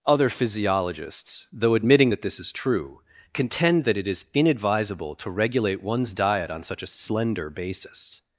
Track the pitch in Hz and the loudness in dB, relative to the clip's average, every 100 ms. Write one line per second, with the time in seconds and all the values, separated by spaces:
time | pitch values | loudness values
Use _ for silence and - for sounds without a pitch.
0 | - 147 131 - 120 107 101 95 90 78 | 2 4 2 2 -2 0 2 2 0 -6
1 | 76 - - - - 120 113 113 113 139 | -8 -8 -6 -8 -10 -2 2 2 6 6
2 | 131 104 98 - 87 - 135 107 69 69 | 6 2 -4 -4 -6 -4 -2 -2 -4 -16
3 | _ - _ - 127 - 170 170 120 101 | _ -20 _ -4 -2 2 4 4 2 0
4 | 95 92 - 139 160 127 104 107 104 90 | -2 -4 -2 2 2 2 0 0 -2 -4
5 | 78 73 104 90 113 127 104 95 98 120 | -8 -8 -8 -2 0 2 0 -2 -2 -2
6 | 117 95 98 101 80 80 - 92 92 - | -2 0 0 0 -2 -6 -8 -6 -2 -2
7 | - 107 117 98 78 76 90 95 - - | 0 0 -2 -2 -6 -8 -4 -4 -4 -6
8 | - - _ | -8 -8 _